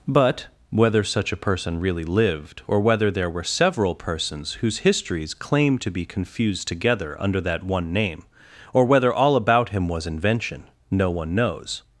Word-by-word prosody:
But, - - +3 0.2
whether 110 -1 +4
such 100 0 -1
a - - -4
person 90 -4 -3
really 90 -2 -2
lived, 85 -4 0
or 105 - +2
whether 110 -1 +3
there 95 -2 -2
were 85 0 -6
several 110 - +2
persons 80 -2 -5
whose 115 -1 -2
histories 100 - 0
claim 145 -2 +2
to 110 - -5
be 90 -1 -5
confused 95 +2 -3
together 120 +8 -1
under 95 -1 -1
that 85 -2 -3
one 95 -3 -3
name, 100 -4 -1 0.5
or 130 -1 +6
whether 130 -2 +5
all 140 +3 +4
about 120 -1 +4
him 100 -3 -2
was 85 -1 -5
invention, 100 +8 -2 0.3
no 95 -1 +1
one 85 0 -5
knows. 115 -6 -2
95 Hz, 170 wpm, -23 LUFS, 85-115 Hz, 0.5 s, or